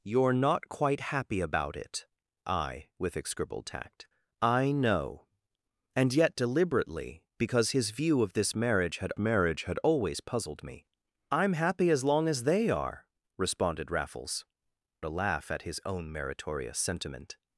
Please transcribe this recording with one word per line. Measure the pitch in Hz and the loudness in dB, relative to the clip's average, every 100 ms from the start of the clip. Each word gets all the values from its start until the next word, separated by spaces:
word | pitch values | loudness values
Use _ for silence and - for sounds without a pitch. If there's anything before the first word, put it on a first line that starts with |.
"You're | 98 120 131 | 0 2 4
not | 127 139 175 - | 4 2 0 -4
quite | - 147 143 - | -2 0 0 -2
happy | 143 - 98 | -6 -2 -4
about | 82 80 73 | 0 -2 -2
it," | 73 - - - _ _ _ - | -6 -10 -12 -12 _ _ _ -4
I, | 90 71 65 - _ | -2 -2 -8 -16 _
with | 87 78 | -4 -4
execrable | - - 78 - | -8 -6 -4 -6
tact, | - - - _ - _ _ _ | -8 -12 -12 _ -20 _ _ _
I | 117 123 135 | 2 4 2
know, | 143 120 90 67 - _ _ _ _ _ _ _ | 2 4 2 0 -10 _ _ _ _ _ _ _
and | - 131 | 2 2
yet | 135 165 - | 4 2 2
deliberately, | 123 135 180 123 - 80 64 78 _ _ | 0 2 2 2 0 -6 -10 -14 _ _
because | 113 123 110 | 2 4 4
his | 135 104 | 2 0
view | 107 160 139 | -2 2 4
of | 104 | 4
this | - 101 | 2 0
marriage | 107 117 101 85 - | 0 2 2 2 -2
had | 95 - | -6 -2
marriage | 107 110 87 80 | 2 4 4 2
had | - 85 | -4 0
always | 151 160 92 71 | 2 2 0 -4
puzzled | - 120 78 73 | -4 -6 -4 -10
me. | 71 65 _ _ _ _ _ | -12 -16 _ _ _ _ _
"I'm | 147 196 | 0 2
happy | 160 165 185 175 | 2 0 2 4
as | 147 | 4
long | 135 151 160 | 4 4 2
as | 139 | 2
they | 120 190 226 | 2 2 2
are," | 87 65 - _ _ _ - | 0 -2 -8 _ _ _ -4
responded | 92 - 92 80 73 | -4 0 0 0 -4
Raffles, | 82 71 62 65 - - _ _ _ _ _ | -4 -4 -8 -8 -8 -10 _ _ _ _ _
a | 80 | -6
laugh | 82 101 78 - | -2 -2 -2 -4
at | 78 87 | -8 -6
his | 80 | -8
own | - 92 80 | -6 -6 -6
meritorious | 78 69 69 - 76 60 - | -6 -6 -6 -6 -6 -6 -6
sentiment. | - 87 - 64 - - _ | -4 -4 -8 -10 -16 -20 _